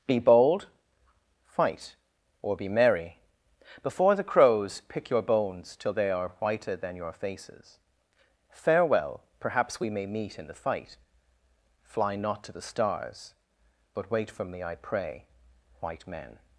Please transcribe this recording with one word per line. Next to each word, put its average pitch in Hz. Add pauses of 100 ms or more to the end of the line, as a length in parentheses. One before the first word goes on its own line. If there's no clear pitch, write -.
Be 127
bold, 127 (800)
fight, - (460)
or 101
be 98
merry, 98 (640)
before 185
the 196
crows 113
pick -
your 117
bones 98
till 104
they 101
are 90
whiter 107
than 90
your 85
faces. - (720)
Farewell; 135 (160)
perhaps 120
we 113
may 101
meet 104
in 78
the 78
fight; - (880)
fly 101
not 104
to -
the 92
Stars, - (600)
but -
wait 110
for -
me, 90
I 85
pray, 85 (540)
white 85
men." 73 (200)